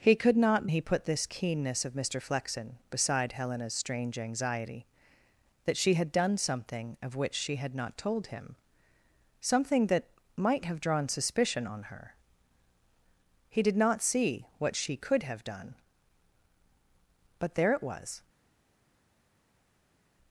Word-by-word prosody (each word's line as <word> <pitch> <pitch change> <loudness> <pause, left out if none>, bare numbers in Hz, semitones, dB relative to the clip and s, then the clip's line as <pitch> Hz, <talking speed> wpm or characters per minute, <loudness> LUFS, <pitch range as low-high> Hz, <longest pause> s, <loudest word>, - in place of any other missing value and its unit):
He 220 0 +9
could 235 +2 +5
not 220 -3 +5
he 160 0 +2
put 180 +3 -1
this 155 -2 0
keenness 145 -8 -1
of 135 -1 -8
Mister 130 -1 -2
Flexen 125 -3 -4
beside 130 -1 +2
Helena's 125 -3 -5
strange 120 -1 -3
anxiety, 115 0 -4 0.8
that - - +1
she 190 -1 +5
had 170 -2 0
done 185 +5 +2
something 120 -6 -3
of 130 -1 -8
which 140 0 -2
she 145 -1 -1
had 135 0 -6
not 120 -3 -6
told 215 0 -3
him, - - -12 0.8
something 255 -3 +3
that 180 -3 +2 0.3
might 230 +5 +1
have 170 -2 -5
drawn 155 -4 0
suspicion 140 - +1
on 105 -1 -9
her. - - -16 1.3
He 220 - +2
did 210 -1 +3
not 220 +1 +4
see 250 +2 +2
what - - -1
she - - -1
could 270 0 +1
have 115 -4 -8
done; 105 -5 -11 1.7
but 175 -1 -3
there 175 +9 +5
it 285 - -1
was. - - -8
145 Hz, 140 wpm, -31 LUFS, 125-205 Hz, 1.7 s, He